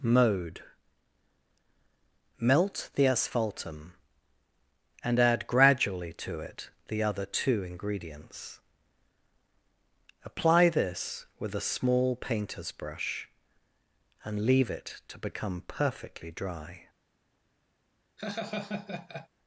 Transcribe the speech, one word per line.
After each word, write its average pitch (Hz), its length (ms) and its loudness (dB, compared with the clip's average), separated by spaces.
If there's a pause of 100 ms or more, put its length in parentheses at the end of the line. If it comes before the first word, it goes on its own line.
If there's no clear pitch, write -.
Mode. 110 580 4 (1800)
Melt 143 560 2
the 139 100 4
asphaltum, 101 880 -2 (1080)
and 120 160 2
add 120 260 4
gradually 120 680 4
to - 260 -6
it - 320 -10 (160)
the 107 160 -2
other 101 200 0
two 104 420 0
ingredients. 87 960 -8 (1600)
Apply 170 460 4
this - 560 -2 (120)
with 101 160 -4
a 101 60 0
small 127 560 2
painter's 104 560 -4
brush, - 560 -8 (960)
and 107 220 -2
leave 131 240 6
it - 400 -8
to - 80 -14
become 92 500 -4
perfectly - 640 -4
dry. 85 520 -8 (2750)